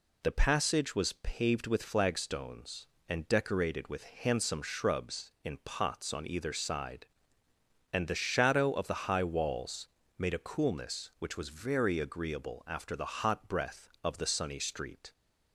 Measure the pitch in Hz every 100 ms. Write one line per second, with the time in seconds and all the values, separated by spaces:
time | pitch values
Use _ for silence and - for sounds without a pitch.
0 | _ _ 82 - - 147 - 156 139 104
1 | 90 - - - 117 120 - 113 - 107
2 | 95 85 - 71 65 60 - - - _
3 | - 82 80 110 - 95 85 76 - 76
4 | - - 123 120 - 80 - - 107 69
5 | 62 - - _ - 71 - - 90 -
6 | - 76 78 87 80 - - 73 64 62
7 | - _ _ _ _ _ _ _ _ 92
8 | 82 87 - - 127 139 139 - - -
9 | - 92 90 82 78 62 - - - _
10 | _ - 90 85 - - 151 78 62 -
11 | - _ 85 - 76 80 113 139 110 85
12 | 71 85 82 73 65 60 - 82 - 80
13 | 73 - 110 104 - 87 67 - - _
14 | 85 80 78 - 78 69 - - 69 -
15 | - _ _ _ _